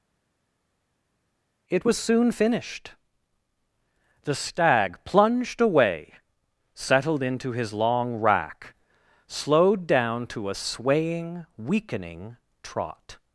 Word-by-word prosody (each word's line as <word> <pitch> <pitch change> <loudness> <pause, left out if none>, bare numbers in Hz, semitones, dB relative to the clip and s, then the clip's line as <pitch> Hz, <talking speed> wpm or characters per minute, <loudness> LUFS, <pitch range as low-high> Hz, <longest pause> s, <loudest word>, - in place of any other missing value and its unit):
It 180 +5 -1
was 230 -2 +2
soon 230 +1 +2
finished. 220 +1 -2 1.3
The - - -2
stag - - +1
plunged 235 +4 +2
away, 230 -3 +2 0.6
settled 140 +3 +1
into 130 0 -4
his 115 -3 -5
long 120 +3 -1
rack, 105 -8 0 0.5
slowed 175 +5 +2
down 120 -1 +1
to 105 -5 -8
a 100 - -5
swaying, 165 +6 -3
weakening 110 - -6 0.3
trot. - - -10
135 Hz, 90 wpm, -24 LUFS, 115-195 Hz, 1.3 s, was